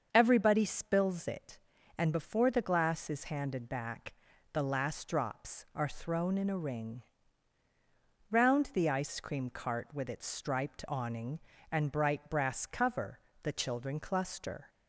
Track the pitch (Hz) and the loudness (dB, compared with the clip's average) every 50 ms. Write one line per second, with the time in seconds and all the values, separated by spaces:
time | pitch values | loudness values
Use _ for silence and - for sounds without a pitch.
0 | _ _ - 226 233 233 247 233 190 214 208 220 214 - - - - _ 202 196 | _ _ 6 6 8 8 6 6 8 6 6 6 4 2 -2 -10 -2 _ 2 4
1 | 196 190 180 170 - - - - _ - - - _ _ _ _ _ - - - | 4 2 -2 -4 -6 -6 -8 -8 _ -18 -20 -20 _ _ _ _ _ -16 -4 0
2 | 170 160 151 160 - - - 220 240 262 233 247 - - 180 170 160 160 165 - | 0 2 2 0 -4 -2 0 2 2 4 4 2 0 2 2 4 4 2 0 -2
3 | - - 151 139 - - 156 143 143 139 131 127 120 120 135 123 117 117 117 - | -4 -6 -6 -6 -4 -6 -4 -2 -2 -2 -4 -4 -6 -6 -6 -6 -4 -6 -8 -8
4 | _ - - _ _ _ - _ _ _ - 156 143 135 135 131 139 131 - - | _ -18 -18 _ _ _ -20 _ _ _ -2 -2 0 0 0 0 0 -2 -4 -6
5 | - - - 151 123 107 - - - - - - - _ _ 165 151 139 - - | -8 -2 0 0 0 -2 -6 -10 -14 -16 -14 -16 -18 _ _ -2 -2 -2 -2 -8
6 | - 170 165 165 170 185 196 196 196 196 196 185 160 143 123 113 113 113 113 123 | -4 -2 -2 0 0 0 0 0 0 0 -2 -2 -2 -4 -4 -4 -6 -8 -10 -10
7 | - _ _ _ _ _ _ _ _ _ _ _ _ _ _ _ _ _ _ _ | -14 _ _ _ _ _ _ _ _ _ _ _ _ _ _ _ _ _ _ _
8 | _ _ _ _ _ _ 214 226 240 254 269 285 285 - - 190 170 156 135 135 | _ _ _ _ _ _ 4 4 6 6 6 4 2 0 2 2 2 4 2 2
9 | 147 - - - - - 147 139 131 123 _ - - 127 120 120 117 - 147 143 | -2 -4 -6 -10 -8 -6 -4 -4 -4 -4 _ -6 -4 -2 -2 -2 -4 -6 -6 -6
10 | 131 120 113 - - - - - - 151 135 127 139 147 - - - - 143 131 | -4 -4 -6 -8 -8 -10 -10 -8 -4 -2 -2 0 -2 -4 -6 -12 -8 -6 -4 -4
11 | 123 117 117 113 113 123 151 165 - - - - - - - 156 151 143 - 151 | -2 -4 -4 -4 -4 -6 -6 -8 -10 -16 -20 -20 -12 -4 -2 0 0 0 0 2
12 | 151 147 147 147 - - - 151 139 131 131 - - - - - 247 254 240 - | 2 2 0 -2 -4 -2 0 0 0 0 -2 -6 -10 -10 -2 0 0 0 0 -2
13 | 110 - - - _ _ _ - - 151 - - - 139 120 120 120 135 139 156 | -6 -6 -10 -16 _ _ _ -6 -6 -4 -4 -2 -4 -4 -4 -4 -4 -4 -6 -6
14 | - - 196 185 190 - - - - - - - - - _ _ _ | -4 -2 -2 -2 -2 -2 -8 -8 -8 -8 -8 -8 -12 -20 _ _ _